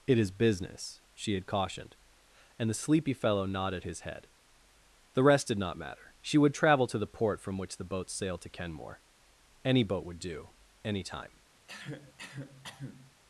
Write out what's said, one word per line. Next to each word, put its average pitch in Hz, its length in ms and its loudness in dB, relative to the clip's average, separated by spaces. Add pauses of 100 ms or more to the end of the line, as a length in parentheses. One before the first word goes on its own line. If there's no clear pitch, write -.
"It 127 100 6
is 104 140 2
business," - 680 -2 (120)
she - 200 -4
had 92 120 -4
cautioned, - 500 -4 (600)
and 117 120 2
the 110 60 2
sleepy 151 380 4
fellow 104 320 2
nodded 95 380 -2
his 90 180 -8
head. - 260 -12 (880)
The 131 100 4
rest 143 240 6
did 107 120 -2
not 87 180 -4
matter. - 440 -14
She - 160 0
would 143 160 6
travel 143 340 4
to 120 100 -4
the 104 100 -2
port 101 340 -2
from 98 160 -6
which 95 200 -8
the - 60 -12
boats 92 300 -8
sailed 92 280 -6
to - 80 -18
Kenmore. 78 520 -12 (640)
Any 131 200 4
boat 95 220 -2
would 87 160 -12
do; 87 320 -10 (320)
any 101 200 -4
time. - 360 -12 (1900)